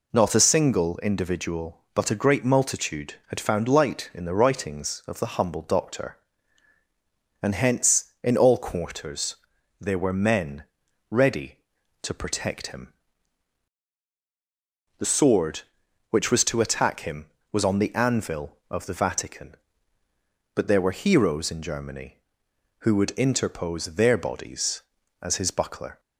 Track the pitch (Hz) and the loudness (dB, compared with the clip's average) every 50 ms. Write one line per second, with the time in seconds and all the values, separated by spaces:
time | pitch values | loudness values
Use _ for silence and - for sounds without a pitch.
0 | _ _ - 117 107 98 - 110 - - - 160 156 139 107 95 85 85 87 - | _ _ 4 4 4 6 6 4 4 6 4 4 4 4 2 2 0 0 -2 -4
1 | - 104 101 95 92 85 90 80 - 87 85 82 82 80 - _ _ _ _ 104 | -2 -2 -2 -2 -2 -2 -2 -4 -2 -6 -4 -6 -6 -8 -12 _ _ _ _ -2
2 | 101 - 113 104 - 139 143 143 110 127 135 135 131 - - - - - 80 76 | 0 0 -2 2 4 2 2 4 2 2 2 4 2 0 -4 -6 -6 -6 -6 -8
3 | 73 - - - _ _ - - - - 110 104 113 123 131 151 151 113 80 - | -10 -12 -16 -20 _ _ -10 -4 -2 0 0 0 2 4 4 4 4 2 -2 -8
4 | - - - 87 90 85 90 101 120 135 131 - - 78 73 73 71 - - - | -12 -12 -12 -10 -6 -4 2 4 4 4 2 0 -8 -10 -10 -8 -8 -8 -8 -8
5 | _ - 87 - - - - - 98 90 78 80 82 - 98 85 - - - - | _ -14 -6 -6 -6 -4 -2 -2 -2 -2 -2 -8 -2 0 0 0 0 -2 -10 -10
6 | - - - _ _ _ _ _ _ _ _ _ _ _ _ _ _ _ _ _ | -10 -10 -10 _ _ _ _ _ _ _ _ _ _ _ _ _ _ _ _ _
7 | _ _ _ _ _ _ _ _ - 101 98 90 127 127 120 - - - - - | _ _ _ _ _ _ _ _ -4 -2 0 2 2 2 2 2 2 2 2 2
8 | - _ _ _ - 123 123 - 120 131 120 - - - - 90 82 - - - | 0 _ _ _ -2 0 4 6 6 6 4 4 -2 -6 -4 -6 -6 -6 -10 -12
9 | - 78 71 - - - - _ _ _ _ _ _ _ _ _ - 101 98 90 | -10 -10 -8 -6 -8 -8 -8 _ _ _ _ _ _ _ _ _ -4 -2 -2 0
10 | 92 95 92 95 101 110 113 101 85 73 71 69 - _ _ _ _ _ _ _ | 0 0 0 2 2 2 2 2 0 -4 -10 -12 -16 _ _ _ _ _ _ _
11 | _ _ 110 117 131 135 107 78 69 65 _ _ _ _ _ _ _ _ _ _ | _ _ 2 4 4 4 2 -2 -10 -10 _ _ _ _ _ _ _ _ _ _
12 | - - - _ - - - - - 107 - - - - - 65 64 - _ _ | -10 -10 -8 _ -6 -8 -6 -4 -4 -6 -6 -6 -10 -12 -12 -14 -16 -18 _ _
13 | _ _ _ _ _ _ _ _ _ _ _ _ _ _ _ _ _ _ _ _ | _ _ _ _ _ _ _ _ _ _ _ _ _ _ _ _ _ _ _ _
14 | _ _ _ _ _ _ _ _ _ _ _ _ _ _ _ _ _ _ _ _ | _ _ _ _ _ _ _ _ _ _ _ _ _ _ _ _ _ _ _ _
15 | 107 - - - 156 135 113 92 82 78 80 - - _ _ _ _ _ _ _ | -4 -2 2 4 6 6 6 4 2 -2 -6 -10 -14 _ _ _ _ _ _ _
16 | _ _ - 107 - - 123 117 - - - 117 107 - - - 135 113 - - | _ _ 0 0 2 2 2 2 2 0 2 0 0 0 2 0 0 0 0 -4
17 | - 85 73 76 76 _ _ _ _ _ - 104 101 95 95 101 104 - - 107 | -10 -10 -10 -10 -14 _ _ _ _ _ -2 0 2 2 2 2 0 0 0 0
18 | 120 123 120 113 98 - 82 73 73 73 _ _ _ _ - 90 - - 92 - | 0 2 2 0 -2 -4 -6 -6 -8 -12 _ _ _ _ -8 -8 -6 -8 -2 -2
19 | 101 92 - - - - - - - 69 - _ _ _ _ _ _ _ _ _ | -2 -2 0 -4 -8 -8 -14 -18 -18 -20 -20 _ _ _ _ _ _ _ _ _
20 | _ _ _ _ _ _ _ _ _ _ _ - 95 101 104 98 87 92 90 - | _ _ _ _ _ _ _ _ _ _ _ -4 2 4 4 4 4 0 -2 0
21 | - 202 196 147 104 87 73 76 82 - 82 82 78 85 78 71 71 69 69 69 | 2 4 6 6 4 4 0 -2 -6 -6 -8 -8 -8 -8 -8 -8 -8 -10 -12 -12
22 | 67 69 _ _ _ _ _ _ _ _ _ _ _ _ _ _ - 113 107 101 | -14 -16 _ _ _ _ _ _ _ _ _ _ _ _ _ _ 2 2 4 4
23 | 101 - - - 123 135 120 - - 92 - - 90 85 85 80 - 92 80 87 | 2 0 0 0 0 0 2 0 -2 -4 -4 -6 -6 -6 -6 -6 -8 -8 0 2
24 | 110 123 120 90 - 65 64 - - - 64 - - - - - _ _ _ _ | 4 4 4 2 0 -6 -6 -8 -14 -14 -8 -4 -4 -4 -4 -6 _ _ _ _
25 | _ _ _ _ - 90 - - 95 - - - 80 - - - 65 - - _ | _ _ _ _ -4 -4 -2 -2 -2 -2 -2 -2 -4 -4 -6 -12 -12 -14 -14 _
26 | _ _ _ | _ _ _